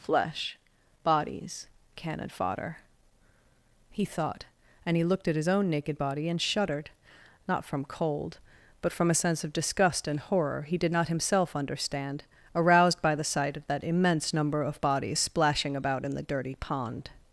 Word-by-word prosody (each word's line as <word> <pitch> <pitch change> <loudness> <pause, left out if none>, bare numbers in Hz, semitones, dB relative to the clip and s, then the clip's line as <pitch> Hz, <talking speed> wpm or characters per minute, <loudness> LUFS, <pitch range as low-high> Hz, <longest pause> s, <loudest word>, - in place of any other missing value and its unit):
"Flesh, - - 0 0.5
bodies, 155 -2 0 0.3
cannon - - -7
fodder!" - - -4 1.1
he - - -2
thought, - - -5 0.4
and 170 -1 +2
he 165 - +3
looked 190 +3 0
at 165 - +2
his 155 +3 0
own 195 0 +3
naked 150 -1 -2
body 145 +3 -2
and 170 0 -1
shuddered, 155 -6 0 0.6
not - - 0
from 145 -2 -4
cold 155 0 -4 0.5
but - - 0
from 175 -1 +2
a 165 - +4
sense 165 0 +2
of 155 -3 -6
disgust 170 +2 +2
and 150 0 -1
horror 150 -4 -1
he 180 - 0
did 170 -2 +1
not 170 -1 +2
himself 165 0 +2
understand, 140 0 -4 0.3
aroused 175 +1 +7
by 155 -1 +3
the 155 +1 -4
sight 145 +1 0
of 150 - -12
that 140 -1 -3
immense 170 -1 +2
number 150 -1 +1
of 145 0 -3
bodies 140 +2 +1
splashing 150 -3 +3
about 135 -1 -2
in 140 0 -3
the - - -6
dirty 130 -2 -4
pond. 130 -5 -6
155 Hz, 165 wpm, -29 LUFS, 145-170 Hz, 1.1 s, aroused